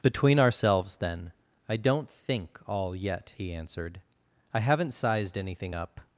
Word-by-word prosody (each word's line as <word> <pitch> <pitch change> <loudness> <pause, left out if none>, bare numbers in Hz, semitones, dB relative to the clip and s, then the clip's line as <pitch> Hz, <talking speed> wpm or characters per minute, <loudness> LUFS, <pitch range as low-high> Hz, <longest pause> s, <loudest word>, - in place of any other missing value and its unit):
"Between 140 +3 +6
ourselves, 100 -7 +4
then, 85 0 -5 0.4
I 110 - +1
don't 135 +5 +2
think 110 -12 -5
all 95 -3 -3
yet," 95 -1 -5
he 95 -5 -6
answered. 85 +2 -9 0.5
"I - - +2
haven't 150 +6 +3
sized 110 -6 0
anything 95 -2 -6
up. 85 -1 -8
100 Hz, 145 wpm, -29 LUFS, 90-120 Hz, 0.5 s, Between